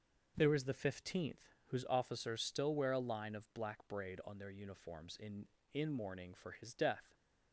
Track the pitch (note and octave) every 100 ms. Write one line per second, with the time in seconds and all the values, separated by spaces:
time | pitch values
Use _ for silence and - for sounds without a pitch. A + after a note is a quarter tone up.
0 | _ _ _ - D3+ D3 C3 C3 C#3+ -
1 | - F#3 D#3 - - - - B2+ B2+ B2+
2 | - A#2+ A#2 A2+ - - C#3+ D3 C3 C3
3 | B2 A2 G#2+ G#2 - - G#2+ G#2+ - G2+
4 | F#2+ F#2 - G2+ G2 G2 G2+ F#2+ - D#2+
5 | E2+ - G#2+ G2+ - _ _ C#3 D#3 C3+
6 | G2+ F#2 F2+ F2+ F2+ - A2+ - D3+ G#2+
7 | - - _ _ _